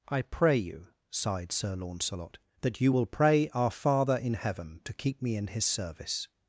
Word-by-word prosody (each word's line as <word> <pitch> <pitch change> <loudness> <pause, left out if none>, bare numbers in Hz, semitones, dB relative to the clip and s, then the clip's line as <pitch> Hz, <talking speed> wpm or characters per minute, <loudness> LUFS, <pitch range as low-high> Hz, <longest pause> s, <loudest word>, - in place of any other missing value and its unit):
"I 135 -2 0
pray 160 -1 +4
you," 85 -5 -7 0.2
sighed 95 -2 -3
Sir 100 -3 -1
Launcelot, 90 -1 -5 0.2
"that 130 -1 -2
you 135 +1 +6
will 125 -3 +3
pray 150 0 +4
our 125 -1 +1
Father 135 -1 +2
in 120 -1 -2
heaven 85 -7 -6
to - - -8
keep 135 -1 -4
me 120 -3 -1
in 105 0 -4
his 110 +3 -1
service." 85 -4 -2
115 Hz, 185 wpm, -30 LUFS, 90-135 Hz, 0.2 s, you